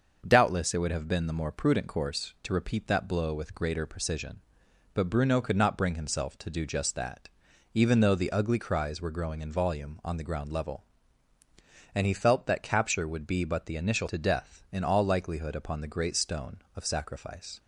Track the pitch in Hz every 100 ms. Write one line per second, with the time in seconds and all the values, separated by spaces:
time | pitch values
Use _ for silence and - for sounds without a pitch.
0 | _ _ 90 123 117 90 85 87 87 85
1 | 78 90 82 80 78 - 147 - - 82
2 | 71 - - _ - 90 - 107 - 101
3 | 62 87 80 76 76 - 82 80 78 -
4 | - 80 69 - _ _ _ _ _ -
5 | 90 110 131 127 120 98 104 - 92 82
6 | 78 - 67 - - 80 76 73 69 -
7 | 64 - - _ _ _ _ 110 117 120
8 | 104 92 90 101 107 117 - 82 76 76
9 | 85 80 82 78 78 85 90 76 71 80
10 | - 85 76 78 73 80 76 69 _ _
11 | _ _ _ _ _ - _ - - 101
12 | 98 95 117 131 - 95 - 107 110 -
13 | 80 80 76 90 82 82 - 80 90 120
14 | 87 87 92 71 - - - 95 85 98
15 | 98 92 90 80 78 - - 78 76 85
16 | 82 - - 80 64 - _ - - 78
17 | - - - - - -